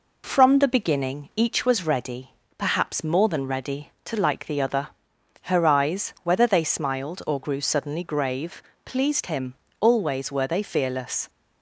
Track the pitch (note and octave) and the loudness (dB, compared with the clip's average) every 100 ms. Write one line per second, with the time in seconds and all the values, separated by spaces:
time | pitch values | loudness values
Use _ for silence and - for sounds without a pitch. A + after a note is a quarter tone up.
0 | _ _ - - C4 C#4 C4+ A#3+ F#3+ C#3+ | _ _ -4 6 6 8 4 2 2 0
1 | C3 C#3+ C#3 - A#3 - B3 A3+ E3 C3 | 0 -4 -8 -2 0 0 0 0 0 -2
2 | B2+ B2 C3 _ _ - F#3+ G3 - - | -2 -10 -12 _ _ -6 -2 -2 -2 -4
3 | D#3+ F3 G#3+ D#3+ C3+ C3+ C3 C#3 D3 _ | 0 2 2 0 -2 -4 -4 -8 -10 _
4 | - G#3+ E3 - - D3 C3+ C#3 C#3+ _ | -8 -2 0 -2 -4 -2 0 -2 -4 _
5 | _ _ _ _ - F#3 E3 C#3+ C#3+ F#3+ | _ _ _ _ -2 2 4 4 2 -4
6 | - - E3+ F#3 A#3 F3+ D#3+ - D3 C3+ | -8 -8 -2 2 4 4 0 -4 -4 -4
7 | C#3 F#3 - C#3 D3+ C#3 - D3 D3 D#3 | -6 -6 -4 -2 -2 -4 0 -2 -2 -6
8 | F3 D3 C3+ C3 E3 - _ _ - B3+ | -2 -2 -2 -2 -8 -12 _ _ -8 -2
9 | C#4 C#4+ - D3 B2+ - _ _ A3 A#3+ | 0 -2 -4 -4 -4 -10 _ _ 2 4
10 | D#3+ C3+ C3+ C#3 C3+ F3+ G#3 D#3 C3 B2+ | 0 -4 -4 -2 0 -2 -2 -2 0 -4
11 | B2 - - _ _ _ | -6 -8 -10 _ _ _